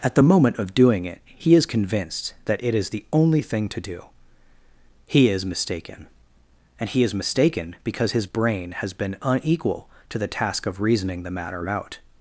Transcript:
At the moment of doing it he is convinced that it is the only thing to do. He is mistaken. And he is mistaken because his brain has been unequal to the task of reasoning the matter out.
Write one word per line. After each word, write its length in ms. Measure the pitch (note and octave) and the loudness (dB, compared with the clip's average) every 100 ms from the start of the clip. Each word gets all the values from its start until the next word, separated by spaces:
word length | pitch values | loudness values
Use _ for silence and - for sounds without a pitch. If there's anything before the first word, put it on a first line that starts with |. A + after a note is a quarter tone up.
At 120 | C3 | 2
the 80 | - | 4
moment 360 | C#3 F#3 B2+ G#2+ | 6 6 4 2
of 160 | F#2+ | -2
doing 300 | B2+ B2 G2+ | 4 4 4
it 160 | F2+ E2+ _ | -4 -12 _
he 300 | - E3 E3 | -4 4 4
is 100 | - | 4
convinced 680 | A#2 G2 G#2 E2 - - - - | -2 0 -2 -4 -8 -12 -8 -4
that 180 | G#2 | -2
it 100 | A#2+ | 0
is 160 | A2 F#2+ | -2 -2
the 140 | G#2+ - | -8 -2
only 300 | D#3 D#3+ D#3 | 2 4 2
thing 260 | - A2 G#2 | 0 -4 -2
to 120 | - | -6
do. 240 | G#2 F2 - _ - _ _ - _ _ _ _ _ | -8 -12 -16 _ -20 _ _ -20 _ _ _ _ _
He 240 | D3 A#2+ | 4 4
is 160 | F#2+ F#2+ | 2 -4
mistaken. 640 | E2+ - E2+ - - E2+ _ _ _ _ _ _ - | -6 -6 -8 -10 -20 -20 _ _ _ _ _ _ -10
And 100 | G#2+ | -4
he 140 | B2+ | 0
is 100 | A#2 | 0
mistaken 640 | G2 - - D#3 - E2+ - | 0 -4 0 0 0 -10 -10
because 300 | - - A2+ | -10 -2 -2
his 120 | A#2 | -2
brain 500 | G2+ A#2 A#2 G2+ F2 | -4 -2 -2 -2 -6
has 200 | F2+ G2+ | -8 -8
been 240 | F#2 G2 F#2+ | -6 -8 -4
unequal 680 | C3+ C3 D#3 E3 A2 E2+ - - _ | -2 -2 0 0 0 -4 -10 -20 _
to 100 | A2+ | -6
the 100 | G2+ | -6
task 380 | - G#2+ - G#2 | -2 -4 -2 -6
of 140 | F#2 | -2
reasoning 420 | G#2+ A2+ F#2 F2 | 0 0 0 -6
the 80 | F2 | -8
matter 360 | F2+ E2+ F2+ F2 | -8 -8 -6 -4
out. 300 | G2+ - - _ _ | -4 -6 -18 _ _